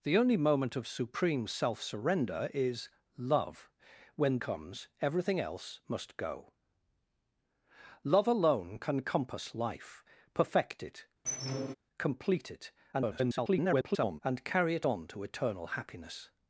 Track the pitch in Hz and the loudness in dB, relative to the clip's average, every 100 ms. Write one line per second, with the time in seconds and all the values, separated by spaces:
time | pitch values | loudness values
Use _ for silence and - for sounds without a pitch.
0 | 147 185 247 214 147 143 131 135 117 - | 4 4 4 4 4 4 2 -2 -6 -4
1 | 120 - 175 143 107 - 131 107 - 107 | -4 0 2 2 -2 -2 -2 -2 -6 -2
2 | 127 190 110 82 131 143 127 123 - _ | 0 2 0 0 -2 0 -2 -2 -12 _
3 | _ - 123 143 92 - - _ - - | _ -10 2 2 2 -10 -20 _ -20 -20
4 | - - 139 127 - 90 78 98 - _ | -18 0 2 2 -2 -6 -6 -14 -16 _
5 | 147 170 180 185 87 87 - - - 113 | 0 0 0 0 -2 -6 -10 -16 -6 -6
6 | - - 85 69 - _ _ _ _ _ | -6 -8 -6 -6 -12 _ _ _ _ _
7 | _ _ _ _ _ _ _ - - - | _ _ _ _ _ _ _ -20 -20 -10
8 | 139 180 214 233 165 123 87 107 - 139 | 4 4 6 6 6 4 0 -6 -2 -2
9 | 131 160 131 101 - 113 117 73 - - | 0 0 0 -6 -8 -4 -4 -4 -14 -20
10 | _ - _ - 160 185 - - 78 - | _ -20 _ 0 4 2 0 -8 -12 -12
11 | - _ - - 131 135 135 - _ - | -20 _ -8 -6 -4 -4 -6 -10 _ -4
12 | 151 127 - 180 - - - _ _ 135 | -4 -2 0 0 -2 -14 -16 _ _ -2
13 | 117 - 127 120 120 185 185 139 - 196 | -2 2 0 2 2 2 4 2 2 0
14 | 117 78 143 127 - 185 170 165 147 101 | 0 0 -4 -4 0 0 2 2 0 0
15 | 82 104 101 - 123 98 82 - - 87 | -4 -8 -8 -2 -2 -2 -6 -6 -8 -14
16 | 80 - - _ | -14 -14 -16 _